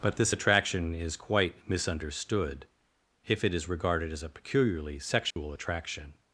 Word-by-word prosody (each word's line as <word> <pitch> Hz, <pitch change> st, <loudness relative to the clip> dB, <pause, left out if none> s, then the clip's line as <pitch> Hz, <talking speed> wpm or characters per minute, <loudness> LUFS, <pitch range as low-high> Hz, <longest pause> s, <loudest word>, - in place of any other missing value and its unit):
But -, -, +1 dB
this -, -, +4 dB
attraction 95 Hz, -5 st, +4 dB
is 85 Hz, -1 st, -4 dB
quite 95 Hz, -1 st, +2 dB
misunderstood 80 Hz, -5 st, -2 dB, 0.6 s
if -, -, +1 dB
it 90 Hz, -, +3 dB
is 85 Hz, -1 st, -3 dB
regarded 85 Hz, -2 st, -1 dB
as 80 Hz, -, -7 dB
a 80 Hz, -, -9 dB
peculiarly 80 Hz, -, 0 dB
sexual 75 Hz, 0 st, -1 dB
attraction. 75 Hz, +1 st, -6 dB
85 Hz, 140 wpm, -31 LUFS, 75-90 Hz, 0.6 s, this